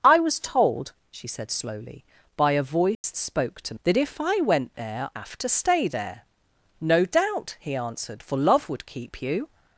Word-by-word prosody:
"I 320 - +10
was 320 -2 +1
told" - - +1 0.2
she - - -13
said - - -7
slowly 110 -2 -5 0.3
"by 145 -1 +4
a 145 0 +2
Voice 175 +9 0
spoke - - -2
to - - -7
that 175 +8 +3
if 285 +3 0
I 380 +6 +1
went 135 - +1
there 110 -2 -6
have - - -11
to 255 - -2
stay 355 +6 +3
there!" - - -6 0.6
"No 165 +2 +4
doubt!" 365 - 0
he 145 -5 -6
answered 115 -2 -6
"For 140 - -3
love 275 - +5
would 135 -4 -7
keep 120 -3 -12
you!" 150 - -3
165 Hz, 180 wpm, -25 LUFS, -, 0.6 s, I